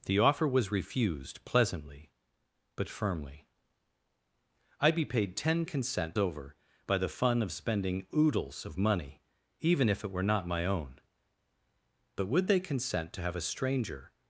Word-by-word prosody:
The 95 +1 +2
offer 145 +8 +5
was 130 -7 +2
refused 100 - -2
pleasantly, 75 - 0 0.6
but - - -3
firmly. 80 -9 -5 1.3
"I'd 155 +2 +6
be 165 -2 +1
paid 105 -8 -1
ten 165 +2 +2
consent 125 - -2
over 75 -7 -2 0.3
by 95 -1 +2
the 95 - 0
fun 120 -2 +2
of 95 - -3
spending 95 -4 -2
oodles 155 -1 +2
of - - -10
money 95 -9 0 0.4
even 155 -8 +4
if 100 +1 0
it 100 - -5
were 95 0 -2
not 100 -3 +1
my 85 -1 -1
own. 80 -9 -3 1.2
But 95 - -1
would 180 - +2
they 195 -3 +5
consent 125 - -2
to - - -8
have 90 0 -3
a - - -3
stranger 120 - -2
100 Hz, 150 wpm, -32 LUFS, 85-130 Hz, 1.3 s, I'd